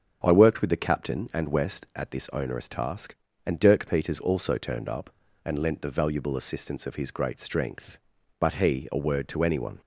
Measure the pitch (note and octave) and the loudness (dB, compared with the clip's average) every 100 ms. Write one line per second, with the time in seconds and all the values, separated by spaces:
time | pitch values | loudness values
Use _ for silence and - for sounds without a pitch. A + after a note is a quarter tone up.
0 | _ _ - F2+ A2 - E2+ E2 - E2 | _ _ 6 10 8 8 -2 0 0 0
1 | - C2+ A#2 D#2+ D2+ D2 E2+ - - - | 0 -4 -4 -4 0 0 0 -6 -12 -10
2 | C#2 C2+ - C#2 C2 B1 - - A#1+ G2 | -6 -6 -6 -4 -4 -6 -6 -4 -4 -6
3 | - - _ _ - E2 G#2 G#2+ - E2+ | -12 -16 _ _ -6 6 6 6 2 -2
4 | D#2+ D2+ - F#2 - B1 - A#1 A1+ A#1+ | 0 -2 0 0 0 -2 -2 -4 -4 -6
5 | - _ _ _ - D2 D#2+ D2+ C#2+ C#2 | -10 _ _ _ -6 -2 -2 -2 -4 -2
6 | D2+ D2 C#2 C2 - D2 - C#2 C2 - | 0 -2 -4 -4 -4 -6 -8 -8 -8 -6
7 | C2+ - C2+ - - E2 A#1+ - - - | -8 -4 -4 -4 -4 -4 -4 -8 -18 -20
8 | _ _ _ _ D#2+ - F2+ C2+ C#2+ C#2 | _ _ _ _ -2 2 0 0 -4 -4
9 | C#2+ C#2+ C2 D#2 E2 D2 A1 G1+ | 0 -2 -2 0 0 0 -4 -10